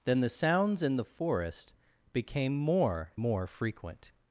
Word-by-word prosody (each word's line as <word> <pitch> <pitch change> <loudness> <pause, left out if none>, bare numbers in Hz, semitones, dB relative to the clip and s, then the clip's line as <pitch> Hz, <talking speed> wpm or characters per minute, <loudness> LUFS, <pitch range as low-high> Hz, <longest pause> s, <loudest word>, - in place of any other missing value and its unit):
Then 125 0 +4
the 120 - +2
sounds 180 - +3
in 140 -3 +2
the 120 -4 -1
forest 90 - -3 0.4
became 135 +3 -1
more 145 - +1
more 110 -4 -1
frequent. 115 +3 -7
130 Hz, 140 wpm, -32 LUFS, 110-160 Hz, 0.4 s, Then